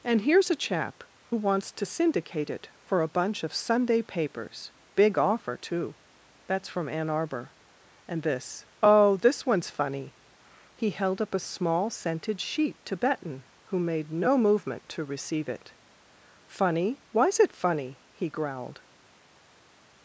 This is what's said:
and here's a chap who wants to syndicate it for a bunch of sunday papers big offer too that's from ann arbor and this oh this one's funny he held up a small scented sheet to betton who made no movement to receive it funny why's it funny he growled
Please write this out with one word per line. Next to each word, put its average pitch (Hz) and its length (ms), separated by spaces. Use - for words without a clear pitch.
and 233 180
here's 320 280
a 330 60
chap - 480
who 233 120
wants 196 360
to - 120
syndicate 170 640
it - 200
for 180 200
a 160 40
bunch 185 360
of 160 100
sunday 233 480
papers - 720
big 196 240
offer 151 380
too 165 360
that's 190 200
from 160 220
ann 156 180
arbor 156 460
and 165 160
this 139 420
oh 208 360
this - 280
one's 196 240
funny 139 460
he 220 140
held 190 320
up 208 140
a - 140
small 180 420
scented 175 500
sheet - 440
to 196 120
betton 175 460
who 190 120
made 165 340
no 220 280
movement 208 500
to 156 160
receive 143 420
it - 260
funny 185 640
why's 277 280
it 440 140
funny 143 460
he - 160
growled 139 540